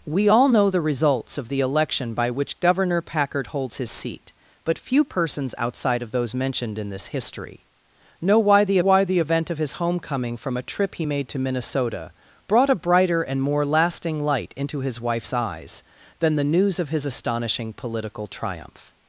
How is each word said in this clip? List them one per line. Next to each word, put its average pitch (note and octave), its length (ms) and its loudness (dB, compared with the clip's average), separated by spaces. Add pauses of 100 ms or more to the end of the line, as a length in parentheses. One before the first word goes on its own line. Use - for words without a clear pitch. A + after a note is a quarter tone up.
We F#3 220 2
all A#3+ 220 6
know G#3 220 4
the F3+ 100 0
results C#3+ 560 0
of B2 100 -6
the C3+ 120 -2
election C3+ 560 0
by A#2+ 160 0
which C#3 280 -4
Governor F3 440 2
Packard C#3+ 440 -2
holds C3+ 300 -6
his B2 140 -4
seat, - 420 -10 (300)
but E3 160 -2
few C#4 240 2
persons D3+ 560 -2
outside A#2+ 420 0
of A#2 80 -8
those A#2+ 240 -2
mentioned B2 460 -2
in G#2 100 -6
this F#2+ 180 -8
history - 600 -8 (520)
know G3 200 4
why G3+ 260 6
the G3 140 2
why F#3+ 280 4
the F3+ 140 2
event E3 320 0
of D3 80 -4
his D3+ 140 -2
homecoming D3 640 -2
from B2 200 -4
a B2 60 -4
trip - 320 -4
he - 100 -4
made C#3+ 240 -2
to - 100 -4
Minnesota B2+ 760 -2 (360)
brought B3+ 220 4
a C4+ 40 4
brighter F3 480 2
and C3+ 200 -2
more D3 240 0
lasting D#3+ 560 0
light C#3 340 -2
into C#3 240 -4
his B2+ 180 -4
wife's A#2 360 -2
eyes G2 480 -4 (380)
than D#3+ 160 4
the C#3+ 80 2
news F3 360 2
of D3+ 80 -2
his C#3+ 160 -2
astonishing A#2 680 -4
political A2 520 -6
triumph. - 680 -10 (140)